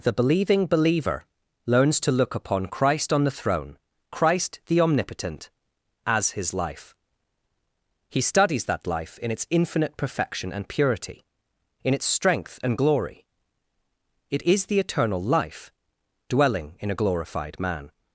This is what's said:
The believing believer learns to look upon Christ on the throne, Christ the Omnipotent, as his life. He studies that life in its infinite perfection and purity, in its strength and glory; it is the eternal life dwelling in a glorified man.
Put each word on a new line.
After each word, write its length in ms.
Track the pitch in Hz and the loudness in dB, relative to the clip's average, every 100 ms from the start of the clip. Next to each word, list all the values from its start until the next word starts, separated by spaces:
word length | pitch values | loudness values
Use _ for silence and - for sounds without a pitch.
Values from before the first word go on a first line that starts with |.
The 100 | 123 | 0
believing 520 | 107 123 175 196 196 | 0 2 2 2 2
believer 600 | 180 165 160 170 113 69 _ _ _ _ - | 2 2 2 2 -2 -6 _ _ _ _ 2
learns 320 | 120 143 156 | 4 4 2
to 120 | - | 0
look 220 | 127 123 | 0 0
upon 320 | - - 98 | -2 -2 -2
Christ 480 | 92 - 135 156 - | -2 0 0 0 0
on 100 | 147 | 2
the 140 | 143 - | 2 0
throne, 400 | 110 85 71 69 _ _ _ | -2 -2 -4 -18 _ _ _
Christ 480 | - 160 180 - - | 0 2 2 -4 -10
the 160 | - 170 | 0 2
Omnipotent, 720 | 165 139 - - 90 76 - _ _ _ _ _ - | 4 2 -2 -6 -8 -8 -16 _ _ _ _ _ -2
as 240 | 110 101 | 0 0
his 240 | - 87 | -4 -4
life. 400 | 95 85 71 - _ _ _ _ _ _ _ _ _ _ _ _ | -4 -6 -8 -18 _ _ _ _ _ _ _ _ _ _ _ _
He 120 | 135 | -2
studies 420 | - 196 196 127 | 2 4 4 2
that 240 | - 92 90 | -4 -4 -4
life 320 | 82 82 - | -4 -6 -8
in 100 | 117 | -6
its 160 | 107 - | -6 0
infinite 480 | 170 170 160 151 - | 0 2 0 -2 -4
perfection 560 | 135 - - - 92 | -6 -4 -6 -6 -6
and 160 | 85 101 | -8 -6
purity, 560 | - 139 107 - - _ _ _ _ _ _ | 0 0 0 -6 -14 _ _ _ _ _ _
in 100 | 131 | -2
its 120 | 131 - | 0 0
strength 540 | - 190 135 - - | 0 2 0 -4 -6
and 140 | 127 113 | -4 0
glory; 500 | 143 143 85 - _ _ _ _ _ _ _ _ _ _ _ | 2 2 -2 -8 _ _ _ _ _ _ _ _ _ _ _
it 140 | 139 | -2
is 220 | 170 202 - | 2 2 2
the 120 | 202 | 0
eternal 420 | 190 - 117 92 | 0 0 0 0
life 520 | 98 156 80 - - _ _ _ _ _ _ | 0 0 0 -10 -20 _ _ _ _ _ _
dwelling 460 | 123 139 98 76 82 | 2 4 2 -6 -6
in 140 | 104 | -4
a 100 | 95 | 0
glorified 580 | 104 87 80 82 76 - | 0 0 -2 -6 -6 -4
man. 320 | 92 82 71 _ _ | -4 -4 -10 _ _